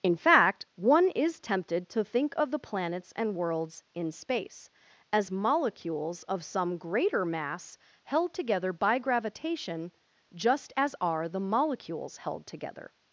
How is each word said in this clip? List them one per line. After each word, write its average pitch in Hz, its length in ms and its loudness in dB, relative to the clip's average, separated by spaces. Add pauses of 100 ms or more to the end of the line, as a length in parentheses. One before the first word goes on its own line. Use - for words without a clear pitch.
In 175 120 4
fact, 202 500 6 (100)
one 294 360 6
is 320 280 0
tempted 180 500 -2
to 220 140 0
think 240 320 0
of 294 140 2
the 269 100 -2
planets 180 560 -4
and 214 200 -2
worlds 165 480 -2 (100)
in 170 180 -4
space, - 580 -6 (440)
as 202 180 2
Molecules 190 920 -2
of 185 200 -4
some 175 340 -2
greater 208 460 0
Mass 160 540 -4 (280)
held 330 280 0
together 190 400 0
by 208 240 2
Gravitation 226 920 -4 (420)
just 226 440 0
as 277 240 0
are 165 260 0
the 180 140 -4
Molecules 190 800 -2
held 156 280 -6
together. - 460 -12 (200)